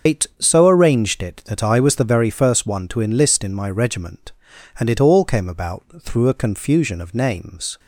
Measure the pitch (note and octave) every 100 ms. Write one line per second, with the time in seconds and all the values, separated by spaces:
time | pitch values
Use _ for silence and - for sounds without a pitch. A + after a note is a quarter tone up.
0 | D#3+ D3+ - _ - E3 F3+ F3+ E3+ B2+
1 | G#2 - F2+ - - G#2+ A2 A#2 C#3 -
2 | A#2 A#2+ A2+ - C3 A#2 - G2 F#2 A#2
3 | G#2+ A#2 D3 - G2 G2 G2+ F#2+ A#2+ -
4 | E2+ F2 - - _ - - - A#2+ A2+
5 | C#3 F#3+ F3+ A2+ F#2 F2 F2 F#2 _ E3+
6 | - A#2 B2 B2+ A#2 G2 - D#3+ C#3+ E2+
7 | E2+ A2+ C3 F2+ - E2+ - -